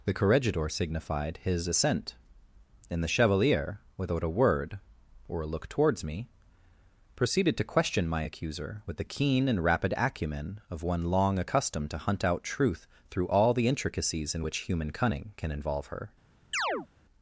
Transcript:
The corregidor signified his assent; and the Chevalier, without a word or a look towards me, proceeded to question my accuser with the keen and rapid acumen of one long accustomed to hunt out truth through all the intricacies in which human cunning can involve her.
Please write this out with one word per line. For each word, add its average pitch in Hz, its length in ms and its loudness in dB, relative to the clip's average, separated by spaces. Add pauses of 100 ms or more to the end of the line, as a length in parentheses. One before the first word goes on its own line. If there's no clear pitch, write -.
The 98 100 0
corregidor 101 520 4
signified 78 760 -2
his 87 240 0
assent; - 480 0 (760)
and 85 140 0
the 82 40 0
Chevalier, 104 760 2 (160)
without 85 260 -2
a 82 100 -2
word 95 460 2 (480)
or 82 140 -4
a 78 60 -4
look 78 220 -6
towards 147 340 0
me, 80 240 -6 (880)
proceeded 160 420 2
to - 60 -2
question - 440 0
my 80 160 0
accuser 80 640 -8
with - 140 -8
the - 120 -6
keen 135 380 2
and 92 160 2
rapid 85 320 4
acumen 85 720 -2
of 82 140 -6
one 85 280 0
long 98 280 4
accustomed 85 500 -2
to 80 100 -4
hunt 101 240 -2
out 87 200 2
truth - 440 0 (240)
through 90 180 0
all 107 260 6
the 120 120 2
intricacies 87 680 -2
in 82 100 -2
which - 240 -4
human 80 240 0
cunning 104 460 -2
can 78 160 -4
involve 71 340 -4
her. - 240 -10 (1120)